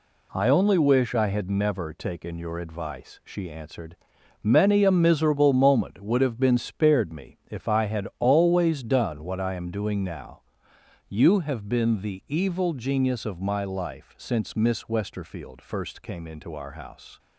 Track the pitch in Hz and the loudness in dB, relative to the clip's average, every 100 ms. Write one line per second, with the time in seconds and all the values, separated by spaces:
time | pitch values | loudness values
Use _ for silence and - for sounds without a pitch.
0 | _ _ _ 101 107 190 208 190 143 135 | _ _ _ 0 2 4 4 4 4 4
1 | 123 120 104 101 92 98 104 95 80 78 | 4 0 0 -2 0 0 0 -2 -6 -6
2 | 98 87 87 85 85 85 85 82 78 65 | -6 -6 -8 -6 -6 -6 -6 -6 -8 -8
3 | - - - - 90 78 76 - 80 - | -16 -20 -12 -8 -8 -8 -12 -12 -14 -16
4 | _ _ _ _ 104 139 202 202 196 180 | _ _ _ _ 4 4 6 4 4 4
5 | 170 151 156 143 147 131 135 131 92 - | 4 4 2 4 4 6 4 4 0 -8
6 | 101 120 131 113 131 123 - - 156 143 | -2 0 0 2 2 2 0 0 4 4
7 | 90 78 67 - _ 104 - 110 107 107 | 0 -6 -14 -20 _ -8 -2 0 0 -2
8 | 95 _ 123 151 175 175 170 147 117 127 | -4 _ 2 4 4 4 2 0 0 0
9 | 98 76 82 92 95 92 87 98 104 104 | 0 -4 -6 -4 -4 -4 -4 -4 -2 -2
10 | 92 78 57 - _ _ _ _ _ _ | -2 -6 -10 -18 _ _ _ _ _ _
11 | _ 98 143 202 151 120 101 120 117 107 | _ 2 4 4 0 -6 -2 0 2 0
12 | 104 95 _ 151 190 175 180 139 120 135 | -2 -6 _ -2 -2 -2 -4 -2 -2 0
13 | 131 123 113 87 98 101 101 95 85 69 | 0 0 -6 -4 -2 -2 -2 -4 -6 -8
14 | - _ - 117 107 - 117 113 - 113 | -18 _ -4 -2 -2 0 0 0 -2 -4
15 | 104 - 82 92 65 65 - 101 90 - | -4 -10 -10 -12 -12 -16 -8 -6 -6 -10
16 | - 90 82 78 90 76 69 78 64 - | -10 -10 -10 -10 -10 -10 -10 -12 -14 -16
17 | - - _ | -20 -20 _